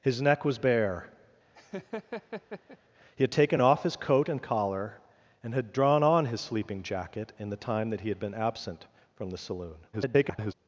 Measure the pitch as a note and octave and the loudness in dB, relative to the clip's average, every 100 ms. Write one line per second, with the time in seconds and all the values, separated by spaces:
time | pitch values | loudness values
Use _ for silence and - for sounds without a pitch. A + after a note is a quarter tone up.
0 | C#3 A#2+ C#3+ C#3+ D3+ B2 C3 A#2 G#2 F2 | 0 2 2 4 2 0 2 4 2 -2
1 | - - _ _ _ - _ F#3+ F3+ A3 | -10 -20 _ _ _ -20 _ -14 -10 -12
2 | _ A3 _ G#3 _ G#3 _ - _ _ | _ -14 _ -16 _ -18 _ -20 _ _
3 | - - C3 - D3 D3 B2+ D3 F3 - | -20 -2 0 4 4 6 6 4 0 -4
4 | - C3+ D3+ C#3 - A2+ G2+ G2 G#2+ - | 2 2 2 -4 -2 0 0 -2 -6 -12
5 | _ _ _ _ A#2 B2+ A2+ C3 C#3 D3 | _ _ _ _ -6 -4 -2 2 4 6
6 | D3+ E3 C#3 A2+ - A2 G#2 G2 F#2 F#2+ | 6 4 2 -4 -4 -4 -4 -8 -6 -6
7 | F2 G#2+ G#2+ - G#2 G2+ - A2 A2 G#2 | -6 -10 -12 -10 -8 -8 -4 -2 -2 -4
8 | G#2+ F#2+ G#2 G#2+ A2+ A2+ - E2+ - _ | -4 -4 -6 -2 -4 -4 -12 -12 -18 _
9 | _ _ G2 F2+ - F#2 F2 D#2+ - A2 | _ _ -10 -10 -10 -10 -10 -14 -12 -6
10 | B2+ C#3 C#3 - G#2+ - | 2 2 2 -4 -8 -8